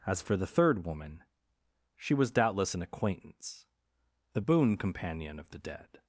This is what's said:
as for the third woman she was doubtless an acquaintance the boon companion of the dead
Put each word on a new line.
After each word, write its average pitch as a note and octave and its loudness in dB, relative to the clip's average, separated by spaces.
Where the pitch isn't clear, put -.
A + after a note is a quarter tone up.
as G2 0
for - 0
the F#2 -2
third C#3 2
woman D#2 -8
she - -2
was C3+ 2
doubtless G2 2
an F2 -4
acquaintance - -6
the A2+ 0
boon A#2+ 4
companion D#2+ -6
of D#2 -18
the E2 -14
dead - -14